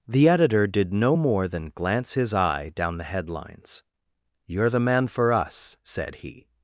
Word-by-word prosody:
The 135 +7 +6
editor 160 -12 +4
did 100 -2 -1
no 120 +10 +3
more 110 - +1
than 80 -3 -8
glance 105 +8 -2
his 125 -5 0
eye 80 -6 0
down 85 0 -3
the 85 - -9
headlines. 85 -4 -8 0.6
'You're 105 +7 0
the 125 0 +1
man 125 +1 +2
for 120 -1 +1
us,' 115 - -2
said - - -6
he." - - -17
105 Hz, 170 wpm, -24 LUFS, 90-125 Hz, 0.6 s, The